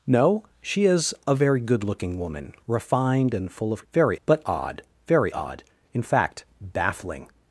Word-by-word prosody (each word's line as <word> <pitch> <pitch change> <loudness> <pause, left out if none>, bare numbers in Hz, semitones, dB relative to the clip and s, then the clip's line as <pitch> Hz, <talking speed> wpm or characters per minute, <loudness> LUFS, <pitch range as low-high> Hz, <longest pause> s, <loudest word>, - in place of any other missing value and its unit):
"No, 175 - +4 0.2
she 200 0 +1
is 180 -5 +4
a 140 - +3
very 140 -2 +3
good 120 -1 +1
looking 95 -3 -5
woman, 75 -6 -8
refined 130 +2 +1
and 95 -4 -4
full 110 0 -4
of 110 - -9
very, 165 -2 +3
but 155 0 +4
odd, - - -4 0.3
very - - +3
odd, - - -8 0.3
in - - -1
fact, - - 0
baffling." 95 -3 -4
125 Hz, 160 wpm, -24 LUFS, 100-145 Hz, 0.3 s, No